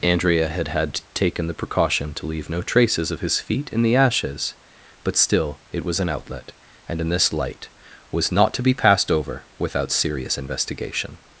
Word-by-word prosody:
Andrea 85 -2 +3
had 80 -1 -3
had 75 -2 -2
taken 85 - -1
the 85 - -4
precaution 75 -1 0
to - - -7
leave 80 -1 -6
no 85 +1 -3
traces 115 -7 +2
of - - -6
his - - +1
feet 140 0 -4
in 115 +1 +1
the 115 +1 +4
ashes, 125 - +2 0.5
but - - -2
still 75 -3 +4
it - - -5
was 85 +1 -1
an 90 -2 0
outlet, 75 - -8 0.4
and 85 - -4
in 80 0 -2
this 90 +1 +4
light - - -5 0.4
was - - 0
not 105 +1 +4
to 125 - -2
be 130 0 +5
passed 100 -7 +4
over 75 -2 -2
without - - -3
serious 70 -4 +1
investigation. 65 -2 -4
85 Hz, 185 wpm, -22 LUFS, 75-105 Hz, 0.5 s, be